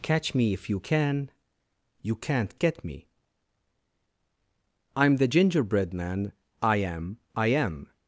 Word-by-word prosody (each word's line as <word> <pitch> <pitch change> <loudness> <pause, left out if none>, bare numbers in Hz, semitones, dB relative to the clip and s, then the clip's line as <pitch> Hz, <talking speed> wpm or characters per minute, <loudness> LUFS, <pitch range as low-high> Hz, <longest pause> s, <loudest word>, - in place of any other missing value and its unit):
Catch 160 0 0
me 120 -6 +2
if 95 +3 -8
you 100 -2 -1
can! 140 - 0 0.7
You 110 +4 -3
can't 120 - -3
get 170 -2 0
me! 75 -6 -11 1.9
I'm 140 0 +5
the 135 0 +4
Gingerbread 130 - +3
Man, 90 +3 -5 0.3
I 110 -2 +4
am! 90 +2 -4 0.2
I 110 0 +1
am! 105 - 0
110 Hz, 125 wpm, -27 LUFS, 95-140 Hz, 1.9 s, I'm